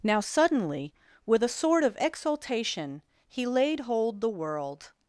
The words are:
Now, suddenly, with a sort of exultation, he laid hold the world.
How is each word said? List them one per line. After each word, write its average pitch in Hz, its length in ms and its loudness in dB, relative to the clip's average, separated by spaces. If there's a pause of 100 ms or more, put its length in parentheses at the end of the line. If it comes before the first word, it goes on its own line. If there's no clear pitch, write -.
Now, 214 160 2
suddenly, 202 720 0 (320)
with 220 180 4
a 240 40 2
sort 320 360 2
of 233 180 2
exultation, 226 1000 -4 (260)
he 247 180 -4
laid 269 340 2
hold 226 400 -2
the 226 100 0
world. 151 600 -6 (160)